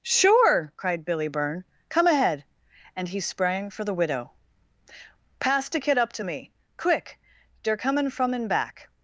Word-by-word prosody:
"Sure!" 450 - +6
cried 175 -4 -3
Billy 160 -3 -1
Byrne. 150 +3 -3 0.3
"Come 340 +1 +4
ahead," 265 - +3 0.5
and 185 -1 -4
he 200 +2 -4
sprang 190 +2 -1
for 215 +2 -7
the 205 -1 -3
widow. 155 -9 -2 1.1
"Pass 275 0 +1
de 320 - -1
kid 285 -2 +2
up 235 -1 +1
to - - -6
me. - - -7 0.3
Quick! 345 0 -1 0.4
Dey're 220 0 +1
comin' 275 +5 0
from 255 -1 -1
in 235 -3 -3
back." - - -2
215 Hz, 160 wpm, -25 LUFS, 175-275 Hz, 1.1 s, Sure